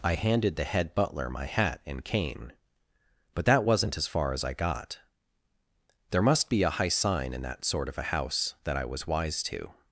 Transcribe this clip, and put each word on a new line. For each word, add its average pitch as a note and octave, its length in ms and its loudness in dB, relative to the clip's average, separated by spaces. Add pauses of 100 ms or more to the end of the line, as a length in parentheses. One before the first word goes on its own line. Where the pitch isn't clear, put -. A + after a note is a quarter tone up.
I E2+ 120 2
handed G#2+ 400 2
the D2+ 80 -2
head E2+ 320 0
butler C#2+ 340 0
my B1+ 160 -6
hat G2+ 400 0
and C2+ 180 -6
cane, - 500 -2 (840)
but - 100 -2
that B2 180 6
wasn't A2 360 2
as D#2 100 -4
far D2 260 0
as C2+ 120 -4
I C2 80 -2
got. D#2 460 -4 (1120)
There F#2 120 4
must C#3+ 280 4
be G2+ 140 4
a E2 60 4
high F2+ 180 0
sign D2+ 460 0
in B1+ 80 -6
that B1+ 240 -8
sort C#2 220 -2
of - 100 -8
a C#2+ 60 -6 (100)
house - 400 -2 (100)
that C#2 140 -2
I C2+ 80 -2
was C2+ 220 -8
wise D#2+ 360 -2
to." - 280 -8 (200)